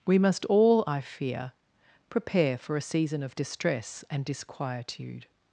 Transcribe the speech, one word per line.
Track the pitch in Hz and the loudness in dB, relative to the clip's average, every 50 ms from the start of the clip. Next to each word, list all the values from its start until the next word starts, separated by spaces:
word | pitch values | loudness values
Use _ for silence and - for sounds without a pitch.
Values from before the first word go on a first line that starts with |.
| _ | _
We | - 185 | 4 4
must | 190 196 196 180 - - | 6 6 4 2 2 0
all, | - 202 208 220 226 226 220 - | 4 6 6 8 6 6 4 2
I | 147 147 139 | 0 -4 -4
fear, | 131 - - - 143 127 123 123 127 127 _ _ _ _ _ _ _ _ _ _ _ _ | -6 -10 -10 -6 -4 -4 -4 -4 -8 -10 _ _ _ _ _ _ _ _ _ _ _ _
prepare | - 233 - - - 185 156 135 127 | -6 -4 -4 0 2 2 4 2 0
for | 127 - - 151 | -4 -4 -4 -4
a | 147 | -4
season | - - - 160 160 147 156 147 139 | -4 -2 0 0 0 0 -2 -4 -6
of | 127 - | -6 -4
distress | - 143 - - _ - 170 143 120 104 - - - - _ | -6 -6 -6 -6 _ -2 -2 -2 -2 -6 -10 -14 -16 -12 _
and | 151 139 135 | -6 -6 -4
disquietude." | 147 139 - - - - - 147 131 123 123 120 - - - 127 123 120 120 120 _ _ _ _ _ | -4 -6 -8 -10 -16 -10 -8 -8 -6 -6 -8 -10 -12 -12 -12 -12 -12 -12 -14 -16 _ _ _ _ _